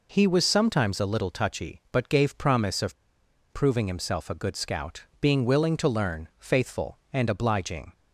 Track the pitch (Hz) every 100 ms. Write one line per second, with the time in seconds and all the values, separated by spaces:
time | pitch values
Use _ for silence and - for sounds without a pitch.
0 | _ - 202 180 - 208 226 160 107 98
1 | 98 107 95 - 101 - 87 - _ 127
2 | - 143 143 - 147 123 101 - 101 -
3 | _ _ _ _ _ - 139 120 101 90
4 | - 87 - 82 101 - - 87 76 -
5 | - _ 143 139 120 139 160 160 156 110
6 | 98 80 82 _ - 135 120 - 64 -
7 | _ 139 113 101 117 104 87 80 - _
8 | _